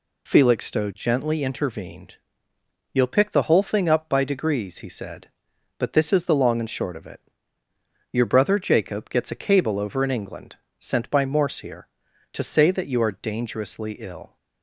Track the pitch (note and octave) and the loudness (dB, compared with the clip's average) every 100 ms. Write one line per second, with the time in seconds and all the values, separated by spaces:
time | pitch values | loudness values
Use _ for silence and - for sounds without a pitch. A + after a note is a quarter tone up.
0 | _ _ - E3 B2+ A#2 - A2+ G#2 - | _ _ 4 6 6 2 0 -4 -4 -4
1 | - B2 D3+ D#3 C3 C3 C#3 A2 F2+ E2+ | -4 -2 -2 -4 -4 -4 -6 -6 -10 -14
2 | - - _ _ _ _ _ _ _ C3 | -18 -20 _ _ _ _ _ _ _ 0
3 | B2+ - G#3 D3+ B2+ E3+ G3 G#3 F3 D#3 | 2 2 2 0 4 2 4 0 2 0
4 | _ C3+ C3+ C3+ D#3 C#3 F#2+ - F#2+ - | _ -2 0 -4 -2 -2 -4 -10 -10 -10
5 | F2+ E2+ - _ _ _ _ _ A#2+ D3+ | -10 -12 -16 _ _ _ _ _ 0 2
6 | D3+ F#3 - D3 B2+ A#2 A2+ - G2 E2 | 4 0 2 2 2 2 -4 -4 -6 -6
7 | E2+ - _ _ _ _ _ _ _ _ | -14 -18 _ _ _ _ _ _ _ _
8 | _ B2 A2+ C3 C#3 G3 - C3 - G#2 | _ 0 4 4 4 0 2 2 2 -8
9 | - B2+ - - - G3 A#2+ G2+ G#2 C3+ | -2 -4 -2 -8 2 2 2 -2 -4 -2
10 | C3+ B2 G2 D#2+ D#2+ - _ _ - B2 | -2 -2 -6 -12 -14 -20 _ _ -2 -2
11 | A2 C#3+ C3+ D3 C#3+ - F2 E2+ - _ | 0 0 0 0 0 -4 -8 -14 -18 _
12 | _ _ _ - A#2+ - D#3 F#3 D#3 B2 | _ _ _ -6 0 4 4 2 -2 0
13 | A2 G2 A2 A2 A#2+ A2+ G#2 - A2 - | 0 -2 -6 -4 -6 -6 -6 -6 -8 -8
14 | G#2 E2+ E2 _ _ _ | -10 -12 -14 _ _ _